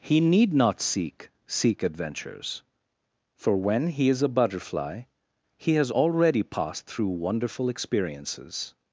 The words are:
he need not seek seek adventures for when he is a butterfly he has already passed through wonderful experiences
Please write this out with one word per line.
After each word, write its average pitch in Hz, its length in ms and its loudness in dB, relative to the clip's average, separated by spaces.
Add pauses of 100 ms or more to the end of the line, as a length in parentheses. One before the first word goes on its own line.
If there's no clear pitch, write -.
he 151 160 4
need 180 320 6
not 127 300 4
seek - 480 -4 (160)
seek - 380 0
adventures 80 800 -8 (720)
for 107 200 0
when 107 340 0
he 139 200 0
is 131 140 0
a 135 100 0
butterfly 95 680 -2 (540)
he 160 200 0
has 139 160 2
already 160 560 2
passed - 440 -6
through 92 380 -4
wonderful 113 460 -2
experiences 82 1040 -6 (180)